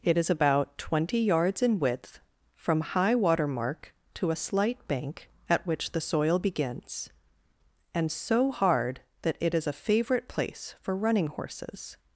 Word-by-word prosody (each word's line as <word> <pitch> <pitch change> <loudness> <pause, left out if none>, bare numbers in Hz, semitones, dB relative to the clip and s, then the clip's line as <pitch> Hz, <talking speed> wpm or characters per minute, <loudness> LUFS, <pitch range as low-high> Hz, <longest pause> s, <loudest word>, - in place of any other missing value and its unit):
It 170 -1 +3
is 170 +1 +2
about 145 -4 +3
twenty 165 +8 0
yards 185 -3 +2
in 235 -5 +4
width 130 -4 -2 0.4
from 155 -1 +1
high 185 +7 +2
water 165 -9 +3
mark 130 +2 -4 0.2
to 170 - 0
a - - 0
slight 205 +9 -1
bank 145 +1 -5 0.2
at 170 +1 +3
which 160 -2 -2
the 165 - -2
soil 160 +2 +2
begins, 150 -10 -3 0.8
and 160 -2 0
so 245 - +2
hard 130 - +1 0.2
that 160 - -1
it 170 0 0
is 160 -2 +1
a 145 - 0
favorite 225 - +1
place - - -5
for 190 - -2
running 210 -3 +2
horses. 150 - -9
165 Hz, 160 wpm, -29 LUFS, 150-195 Hz, 0.8 s, in